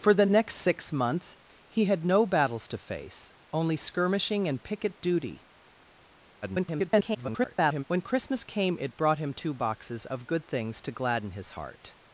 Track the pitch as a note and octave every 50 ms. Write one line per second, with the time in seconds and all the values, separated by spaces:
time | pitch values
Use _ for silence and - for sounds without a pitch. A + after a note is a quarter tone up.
0 | - G#3 G#3 F3 G3+ G3+ G3+ G#3+ A3 - - - - F3+ E3 - - - D#3 C#3
1 | B2 A#2+ C3+ F3+ - - - - - - - - - - - A3 G#3+ F#3 G3+ E3+
2 | D#3+ F3 F#3 G#3 A#3 F#3+ F#3 D#3+ C#3+ B2+ A#2 A2+ - - - G#2+ - - G2+ D2+
3 | C2 - - - - - - - - - - D#3+ E3 D#3+ D#3+ D3+ - - - F3+
4 | F3+ F3+ G3 G3+ - - G#3+ G3+ G3 E3 C3+ B2+ - - G#3+ - - G3+ F3 -
5 | - F3+ F3 E3 C#3+ G#2 C#2+ - - - - - - - - - - - - -
6 | - - - - - - - - - G3 F#3+ F3+ F#3 - D#3+ D3 F#3 E3+ - G#3
7 | - - A3 B2 B2 - A2 - B3+ - - - E3 D3+ D3 C#3+ C#3 - F3 F#3
8 | - - - C4 - - C4+ B3 - - - G#3+ F#3+ F#3 F3 - C3+ C3+ - -
9 | D#3+ D#3 D#3 D3 D#3 C#3+ C3+ - - D#3+ C#3+ B2+ B2+ A2+ A2 - - - A#2+ A2+
10 | - - C3+ B2 B2 - E3 E3 - - - B2 A2+ A2+ A2 - - - A#2 -
11 | B2+ B2 A#2 A#2 G#2+ G2+ F2 G2 F2+ - - E2 D2+ C2 - - - - - -
12 | - -